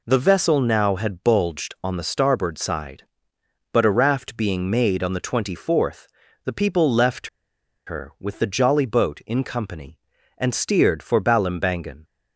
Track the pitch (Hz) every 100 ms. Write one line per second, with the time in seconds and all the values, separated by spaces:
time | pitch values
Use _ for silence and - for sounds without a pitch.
0 | - 127 147 196 - 147 120 110 104 92
1 | 107 90 120 110 87 78 - - 92 90
2 | 85 - 139 123 90 80 - 80 73 69
3 | _ _ _ _ _ _ _ 117 110 101
4 | 139 135 - - 107 92 92 113 117 92
5 | 90 90 - 123 98 87 - 165 78 -
6 | _ _ _ _ - - 202 180 156 117
7 | 123 - - _ _ _ _ _ - 80
8 | 69 _ 101 - 110 95 127 147 127 120
9 | 90 73 - 120 131 120 110 82 71 -
10 | _ _ _ _ 127 - - 202 110 80
11 | - 113 101 117 95 90 92 87 78 69
12 | 78 _ _